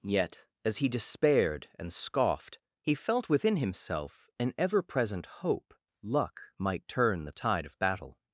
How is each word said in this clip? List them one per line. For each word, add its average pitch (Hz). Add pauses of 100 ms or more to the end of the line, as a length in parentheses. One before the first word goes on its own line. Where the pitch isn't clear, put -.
Yet, 98 (160)
as 110
he 139
despaired 117 (100)
and 87
scoffed, - (220)
he 147
felt 233
within 196
himself 95 (100)
an 120
ever 185
present 104
hope - (280)
luck 113 (160)
might 95
turn 104
the 73
tide 92
of -
battle. 95 (140)